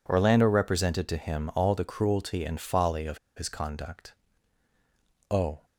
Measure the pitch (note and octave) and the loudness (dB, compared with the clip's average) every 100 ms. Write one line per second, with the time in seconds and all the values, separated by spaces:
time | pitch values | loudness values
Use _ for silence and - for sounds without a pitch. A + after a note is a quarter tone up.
0 | - F#2 G#2 A#2 A2+ G#2 - F2 F2+ E2 | 2 2 6 6 6 4 2 0 0 0
1 | E2+ D#2+ - D2+ D#2 F2+ F#2+ G2+ F2 - | -4 -6 -4 -4 -2 0 0 0 -4 -2
2 | G#2 G2+ - F#2 D#2 D#2 - F#2 F2 D#2+ | 0 0 -2 -6 -4 -6 -2 2 2 0
3 | D#2 D2+ _ - E2 - D2+ D2 C#2+ E2+ | -6 -10 _ -10 -10 -6 -8 -8 -10 -12
4 | - _ _ _ _ _ _ _ _ _ | -20 _ _ _ _ _ _ _ _ _
5 | _ _ _ G2+ E2 D2+ _ | _ _ _ 0 0 -4 _